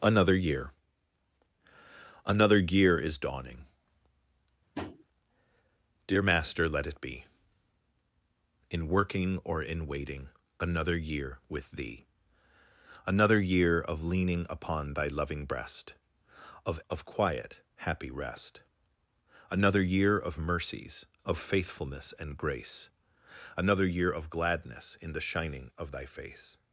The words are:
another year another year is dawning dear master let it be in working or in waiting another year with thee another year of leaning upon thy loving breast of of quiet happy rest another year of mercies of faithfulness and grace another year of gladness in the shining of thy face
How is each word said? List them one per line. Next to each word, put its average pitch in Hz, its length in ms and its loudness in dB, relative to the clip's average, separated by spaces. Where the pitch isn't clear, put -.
another 98 320 6
year 73 380 0
another 104 320 8
year 92 400 6
is 76 220 -2
dawning 65 480 -6
dear 98 160 2
master 85 480 2
let 71 160 -2
it 73 160 -10
be 64 240 -12
in 82 180 -4
working 95 560 0
or 82 180 -2
in 80 240 -6
waiting 71 440 -8
another 87 380 0
year 73 440 -6
with 73 220 -8
thee 58 340 -12
another 104 320 6
year 90 440 4
of 80 200 -4
leaning 87 460 0
upon 76 460 -4
thy 73 140 0
loving 73 360 -4
breast - 520 -8
of 82 160 -4
of 78 140 -6
quiet - 580 -2
happy 78 340 -6
rest 65 520 -10
another 98 340 4
year 95 360 4
of 78 200 -6
mercies - 680 -4
of 90 140 -2
faithfulness 71 800 -4
and 76 180 -10
grace - 540 -6
another 95 300 2
year 87 240 0
of 80 180 -8
gladness 82 720 -4
in 82 120 -10
the 76 80 -4
shining 71 580 -6
of 76 140 -10
thy 67 120 -10
face - 520 -16